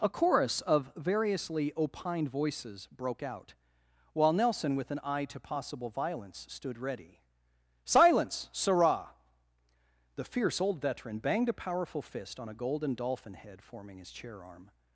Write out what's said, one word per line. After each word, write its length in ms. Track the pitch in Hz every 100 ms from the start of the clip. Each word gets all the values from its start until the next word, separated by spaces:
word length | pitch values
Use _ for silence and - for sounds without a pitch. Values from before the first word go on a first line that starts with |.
A 60 | 202
chorus 520 | - 349 254 127 -
of 300 | - 151 131
variously 760 | - 151 214 214 196 - 160 147 160
opined 500 | 156 - 180 175 147
voices 600 | 139 151 - 117 98 -
broke 300 | - 127 120
out, 320 | 139 104 - - _ _ _ _ _
while 200 | 156 156
Nelson 420 | 170 240 - 147
with 140 | 139 127
an 100 | 143
eye 220 | 139 143
to 140 | 143 135
possible 520 | - 147 - 131 120
violence 560 | 117 156 151 101 - -
stood 300 | - 139 117
ready. 420 | 131 117 82 - _ _ _ _ _ _
"Silence! 640 | - 262 339 254 120 - -
Sirrah!" 640 | - - 180 165 113 87 - _ _ _ _ _ _ _ _ _
The 80 | -
fierce 360 | - 247 208 -
old 200 | 196 165
veteran 400 | 139 - 120 107
banged 300 | 135 196 240
a 40 |
powerful 480 | - - 180 175 151
fist 380 | - 117 98 -
on 100 | 113
a 60 |
golden 400 | 110 123 147 147
dolphin 400 | 120 120 131 107
head 260 | 95 107 98
forming 380 | - 113 98 92
his 120 | 90
chair 320 | - 120 101
arm. 280 | 90 90 101 _ _